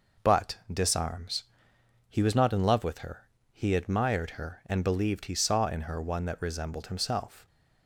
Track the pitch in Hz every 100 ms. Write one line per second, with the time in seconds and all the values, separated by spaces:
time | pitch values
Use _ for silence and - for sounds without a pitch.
0 | _ _ 107 90 - - - 87 90 -
1 | 82 87 87 - - _ _ _ _ _
2 | _ - 104 113 127 104 95 117 82 -
3 | 82 - _ _ _ _ 104 92 80 98
4 | 127 98 85 - 82 - - 98 92 92
5 | 107 95 - 87 - 110 104 80 78 82
6 | 82 87 87 80 87 80 80 78 - 92
7 | - 113 - - - _ _ _